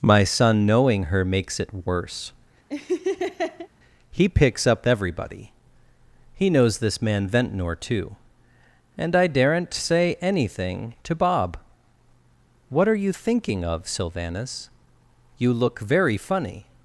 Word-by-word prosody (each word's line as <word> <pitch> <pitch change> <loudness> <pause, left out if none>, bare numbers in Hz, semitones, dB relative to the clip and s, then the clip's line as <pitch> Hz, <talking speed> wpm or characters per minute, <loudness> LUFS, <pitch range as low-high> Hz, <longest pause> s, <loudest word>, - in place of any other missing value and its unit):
My 105 -2 +7
son 110 +1 +4
knowing 110 -2 +4
her 95 +4 0
makes 95 0 -2
it - - -4 0.2
worse. 90 -1 -5 1.8
He 180 +3 +3
picks 140 - +3
up 120 -1 +2
everybody. 95 -9 -2 0.8
He 195 0 +1
knows 120 - +4
this 110 -3 -1
man 105 -3 -1
Ventnor 95 -7 -1
too. - - -5 0.8
And 170 +2 -1
I 180 0 +6
daren't 155 +4 +2
say 170 +1 +1
anything 115 - -3
to 170 - -3
Bob. 165 - 0 1.1
What 175 +10 +3
are 220 - +4
you 200 -2 -1
thinking 195 - -2
of, 85 0 -5
Sylvanus? 85 +6 -6 0.7
You 125 0 +2
look 120 +1 -1
very 140 - +2
funny!" 185 - -5
115 Hz, 120 wpm, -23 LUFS, -, 1.8 s, My